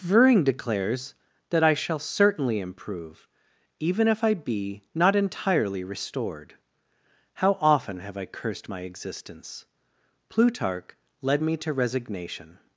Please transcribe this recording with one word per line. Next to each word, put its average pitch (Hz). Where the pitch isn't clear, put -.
Vering 214
declares 120
that 165
I 156
shall 151
certainly 156
improve, 90
even 185
if 220
I 220
be 104
not 180
entirely 156
restored. 95
How 196
often 143
have 95
I 95
cursed -
my 95
existence! 90
Plutarch 131
led 143
me 160
to 156
resignation. 107